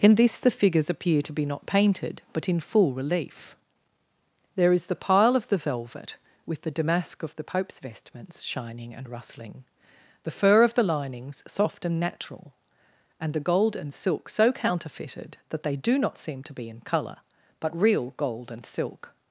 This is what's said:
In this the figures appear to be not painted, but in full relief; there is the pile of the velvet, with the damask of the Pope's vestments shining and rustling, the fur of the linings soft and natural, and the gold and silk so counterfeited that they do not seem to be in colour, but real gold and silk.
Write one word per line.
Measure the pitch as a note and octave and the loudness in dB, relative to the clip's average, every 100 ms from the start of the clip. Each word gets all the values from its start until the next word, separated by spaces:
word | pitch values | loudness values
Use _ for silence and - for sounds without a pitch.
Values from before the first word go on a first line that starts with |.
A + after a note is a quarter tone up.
In | G#3 | 8
this | G#3+ A#3+ - | 8 6 4
the | B3+ | 0
figures | - G3 D#3+ D3 | 4 2 4 0
appear | E3 F3+ D3+ | -2 2 0
to | - | 0
be | D3 | -4
not | C#3+ C#3+ - | -4 -6 0
painted, | G3 G#3 F#3 - - _ | 4 4 2 -4 -8 _
but | E3 E3+ | -6 -2
in | E3+ | -4
full | - A3 E3+ | 2 2 4
relief; | B2+ C#3+ F3 C#3+ - - - _ _ _ _ _ _ _ _ _ | 0 -2 -4 -4 -14 -20 -20 _ _ _ _ _ _ _ _ _
there | - F3+ | 2 4
is | F3+ - | 4 0
the | |
pile | F3 - F#3+ A3+ | -6 2 4 6
of | C4 - | 4 0
the | G3 | -2
velvet, | D#3 B2 A#2+ - - - _ _ - | 0 -4 -6 -12 -14 -16 _ _ -8
with | D#3+ | -6
the | E3 | -6
damask | D3+ D3+ F3 E3 - | -2 0 0 -2 -10
of | D3+ | -10
the | - | -10
Pope's | D3 F#3 F#3+ - | -4 -4 -4 -10
vestments | B2+ A2 - A2+ - - | -14 -14 -18 -18 -16 -10
shining | - C3+ A#2 A#2+ A#2 | -8 -6 -8 -10 -12
and | A2+ B2+ | -12 -12
rustling, | A#2+ - - A2+ B2 - _ _ _ _ _ | -12 -12 -14 -14 -16 -20 _ _ _ _ _
the | E3+ | -12
fur | - G3 G#3 | 2 6 8
of | A#3 | 6
the | - | 4
linings | G3 D3+ C#3 B2 C3 - | 2 0 -4 -8 -12 -14
soft | - - - - | -10 -2 -2 -2
and | F3 E3 | -2 0
natural, | F3 - - - C#3+ _ _ _ _ _ _ _ | -2 -4 -14 -14 -18 _ _ _ _ _ _ _
and | D#3+ | -4
the | D3+ D3 | -2 2
gold | F3+ A3 | 2 2
and | G3 D3 | 0 -10
silk | - G3 D3 - | -4 -2 -2 -4
so | - A3 | 2 2
counterfeited | B3+ G#3 F3 D3 - C#3+ - - - _ | 2 -2 -2 -4 -10 -10 -10 -14 -18 _
that | D#3 | -6
they | D#3 | -4
do | C#3 A3 C#4 | -2 0 0
not | G3 - | 0 -4
seem | - C3+ | -10 -10
to | - | -12
be | C3+ A2+ | -10 -10
in | A2+ | -12
colour, | - D#3+ G#2+ G#2 _ _ _ _ | -2 -2 -2 -12 _ _ _ _
but | D#3 E3 | -6 2
real | G#3+ F#3 B2 - | 4 4 -2 -4
gold | C#3+ A2+ A#2+ | -4 -4 -10
and | A#2 | -14
silk. | - - C3 - - _ _ | -8 -4 -4 -6 -20 _ _